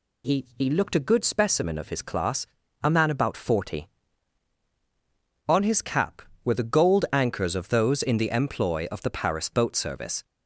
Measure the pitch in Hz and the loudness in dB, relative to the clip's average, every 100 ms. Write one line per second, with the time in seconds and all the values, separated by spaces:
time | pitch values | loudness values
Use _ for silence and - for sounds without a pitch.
0 | _ _ - 139 - - 131 160 196 160 | _ _ -2 -2 -4 -2 0 2 2 0
1 | 135 226 - - 208 - 85 78 - 82 | 2 2 2 0 0 0 -2 -4 -6 -8
2 | - 87 90 135 - _ _ _ 151 165 | -6 -2 -2 -4 -10 _ _ _ 2 2
3 | 156 139 113 - - 110 - 76 - _ | 2 2 -2 -2 0 0 0 -8 -10 _
4 | _ _ _ _ _ _ _ _ _ _ | _ _ _ _ _ _ _ _ _ _
5 | _ _ _ _ - 175 151 220 - 151 | _ _ _ _ 0 2 2 -2 -2 -2
6 | 78 - - - - 117 117 151 180 196 | -2 -6 -20 -8 -2 -2 2 4 6 4
7 | 180 139 123 - 92 90 90 120 113 143 | 2 0 0 0 -2 -2 0 2 2 0
8 | - 113 110 117 139 - 95 80 82 - | 0 0 0 0 -2 -2 -2 -2 -4 -4
9 | 101 - 92 80 - - 120 - 80 67 | -6 -2 -2 -2 -2 0 0 -2 -6 -8
10 | - - _ _ | -8 -10 _ _